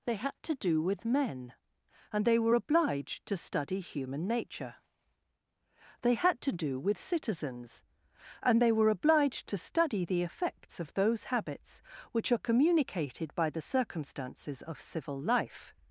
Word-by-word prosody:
They 235 - 0
had 275 +7 -3
to 315 - -1
do 170 - +1
with 195 +7 -2
men, 230 - -1 0.6
and 210 0 0
they 230 -1 +5
were 230 +1 +4
obliged 265 - +1
to 200 - -1
study 185 +3 -3
human 140 -1 -5
nature. 235 +3 -3 1.3
They 245 0 +4
had 360 +9 +3
to 275 - +1
do 150 -7 -2
with 200 +9 0
citizens, 150 - -3 0.6
and 240 -1 +4
they 235 - +6
were 220 -1 +5
obliged 295 +3 +3
to 200 - -1
study 240 - +1
the 175 0 0
effects 255 - -5
of 170 -3 -7
those 215 +5 +1
habits 245 -4 -4 0.3
which 230 0 +1
are 240 - +2
communicated 230 - +2
by 165 -2 +1
the 160 +1 -5
circumstances 150 - -3
of 165 -2 -10
civil 140 -3 -5
life. 230 - -1
210 Hz, 150 wpm, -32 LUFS, 155-245 Hz, 1.3 s, they